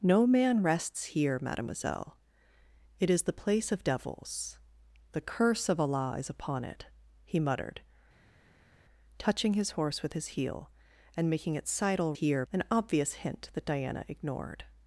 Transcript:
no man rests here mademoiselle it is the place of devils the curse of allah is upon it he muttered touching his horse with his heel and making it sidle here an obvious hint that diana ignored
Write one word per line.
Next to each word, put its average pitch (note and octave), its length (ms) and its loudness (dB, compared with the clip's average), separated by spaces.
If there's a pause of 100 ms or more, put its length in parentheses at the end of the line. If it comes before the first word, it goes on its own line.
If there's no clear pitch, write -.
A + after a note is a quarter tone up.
no G3 220 8
man B3+ 380 6
rests - 420 0
here C#3+ 380 0
mademoiselle - 720 -4 (840)
it F3+ 120 2
is F3 120 2
the - 160 -2
place G#3+ 320 0
of G3 120 -2
devils - 760 -4 (540)
the D#3 100 -4
curse - 480 0
of F3 100 2
allah C#3 380 0
is C#3 120 -6
upon C3+ 340 -4
it - 240 -10 (360)
he - 160 0
muttered C#3+ 420 -2 (1400)
touching G#3 380 2
his G3+ 160 0
horse D3+ 320 -2
with D3+ 100 -4
his D#3 160 -6 (100)
heel - 320 -4 (460)
and E3 140 2
making D#3+ 240 -2
it - 120 -6
sidle F#3 460 0
here C#3+ 400 2
an F#3 200 -2
obvious F#3 440 2
hint - 380 -8
that - 120 -6
diana C#3 420 -2
ignored - 580 -8 (220)